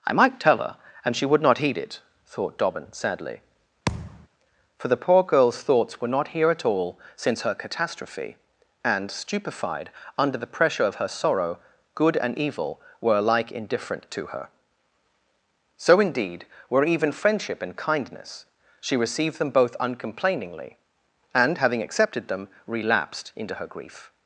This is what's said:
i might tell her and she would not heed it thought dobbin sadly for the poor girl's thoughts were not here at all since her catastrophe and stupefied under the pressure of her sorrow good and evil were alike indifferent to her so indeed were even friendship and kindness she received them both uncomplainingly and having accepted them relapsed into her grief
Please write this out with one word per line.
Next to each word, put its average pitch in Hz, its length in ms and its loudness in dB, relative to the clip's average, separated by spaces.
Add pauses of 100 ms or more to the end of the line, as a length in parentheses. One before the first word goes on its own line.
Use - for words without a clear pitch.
i - 60 -2
might 247 260 4
tell 147 180 4
her - 200 -6 (280)
and 120 100 0
she - 100 -2
would 147 160 4
not 127 180 6
heed 139 180 0
it - 240 -8 (260)
thought - 300 -6
dobbin 90 340 -2
sadly 85 500 -6 (1400)
for - 100 -6
the 123 160 2
poor 185 200 6
girl's 131 380 4
thoughts - 380 2
were 120 80 -4
not 135 220 -2
here 160 220 0
at 165 140 -4
all 92 340 0 (180)
since 117 260 -2
her 107 120 -2
catastrophe - 840 -8 (480)
and 101 260 0
stupefied 95 800 -6 (280)
under 139 200 2
the 117 140 -10
pressure 151 320 2
of 101 120 0
her 98 120 -2
sorrow 95 500 -2 (360)
good 160 220 4
and 120 220 -2
evil 90 420 -4 (200)
were 113 160 4
alike 113 340 2
indifferent 107 600 -6
to - 160 -6
her - 220 -10 (1300)
so 180 240 6
indeed 123 460 -2 (240)
were 131 140 4
even 160 280 2
friendship 208 500 0
and 90 140 -8
kindness - 680 -6 (340)
she - 160 -2
received 151 420 0
them 151 120 -2
both 123 300 4
uncomplainingly 117 960 -4 (580)
and 131 240 4
having 120 240 2
accepted 127 460 -2
them 98 200 -6 (180)
relapsed 110 680 -2
into 95 180 -8
her 85 120 -8
grief - 460 -16 (140)